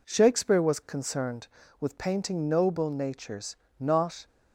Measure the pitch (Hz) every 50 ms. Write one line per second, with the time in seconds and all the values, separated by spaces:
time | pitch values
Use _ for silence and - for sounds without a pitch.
0 | _ - - - 214 247 247 - - - 196 180 165 156 147 - _ - - 143
1 | 135 - - 143 131 127 120 120 - _ _ - - - _ _ 147 139 - -
2 | - 185 190 202 190 - 190 170 151 151 156 165 180 190 170 165 160 151 147 139
3 | 139 135 131 - - - 107 101 - - - _ _ _ _ _ 131 143 156 160
4 | 170 170 - - - _ _ _ _ _